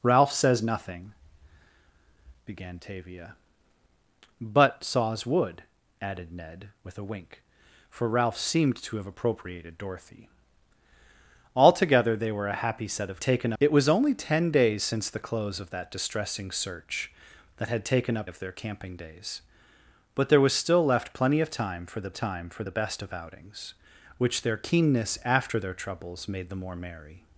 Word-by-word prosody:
"Ralph 135 +3 +6
says 130 -5 +4
nothing" 105 -3 -5 1.3
began 90 -1 -12
Tavia. 90 -2 -14 1.0
"But 125 +5 +4
saws 110 -4 -1
wood," - - 0 0.4
added 90 -4 -8
Ned, 90 +4 -15
with 90 0 -16
a 105 - -9
wink, 100 -5 -12 0.5
for 120 - -4
Ralph 120 0 +1
seemed 145 -8 +2
to 110 - -8
have 105 - -8
appropriated 90 -5 -6
Dorothy. 95 -4 -13 1.2
Altogether 130 - +7
they 110 0 -3
were 100 -1 -3
a 100 - -2
happy 115 -1 -4
set 100 0 -4
of 95 - -14
taken. 125 -3 +1
It 145 +1 +6
was 145 -2 +5
only 270 - +5
ten 165 -6 0
days 110 -9 +4
since 110 -2 -1
the 110 - -8
close 105 -3 -5
of 95 - -12
that - - -9
distressing 95 -2 -4
search, - - -5 0.4
that 115 - -5
had 115 -3 -3
taken 125 -3 +1
up 105 -4 -7
of 90 -1 -14
their 95 -1 -9
camping 100 -3 -10
days, 85 -2 -10 0.7
but 135 - 0
there 150 -2 +8
was 135 0 +5
still 170 0 +4
left 125 -3 +1
plenty 130 +4 +2
of 160 -1 0
time 95 - -6
for 95 +6 -9
the 100 -1 -9
time 90 -6 -6
for 110 +5 -9
the 95 -3 -8
best 110 -2 -3
of 100 - -12
outings, 90 +3 -12 0.4
which 125 -1 +1
their 115 -2 -1
keenness 140 - +2
after 125 -2 +2
their 95 -3 -7
troubles 90 0 -10
made 95 -2 -7
the 95 - -11
more 95 -1 -9
merry. 85 -1 -14
110 Hz, 160 wpm, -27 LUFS, 95-125 Hz, 1.3 s, there